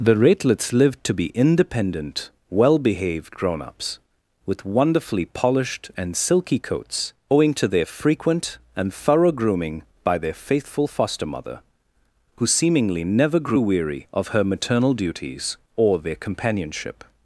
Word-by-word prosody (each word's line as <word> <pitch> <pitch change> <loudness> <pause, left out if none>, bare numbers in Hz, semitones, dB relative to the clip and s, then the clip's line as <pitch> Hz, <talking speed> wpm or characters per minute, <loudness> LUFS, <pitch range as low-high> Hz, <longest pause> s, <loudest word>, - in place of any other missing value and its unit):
The 115 0 +6
ratlets 130 - +4
lived 130 +1 +4
to - - 0
be 90 - -2
independent, 115 - 0 0.2
well 125 - +5
behaved 95 - -2
grown - - -2
ups, - - -7 0.5
with 95 - -5
wonderfully 125 - +1
polished 125 +4 -1
and 90 -2 -6
silky 180 +1 +2
coats, - - -5 0.2
owing 150 +2 +5
to - - 0
their - - +1
frequent 165 +2 -1 0.2
and 95 +1 -3
thorough 155 - +4
grooming 90 - -2 0.2
by - - +2
their 80 - -5
faithful 145 +1 -2
foster - - -2
mother, - - -10 0.8
who 120 - 0
seemingly 115 - +3
never 145 - +3
grew 140 -3 +1
weary 80 - -1
of - - -3
her 105 - +2
maternal 120 +7 +1
duties 80 - -5 0.2
or 105 -5 +3
their 80 0 -6
companionship. 100 -5 -5
115 Hz, 140 wpm, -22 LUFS, 90-145 Hz, 0.8 s, The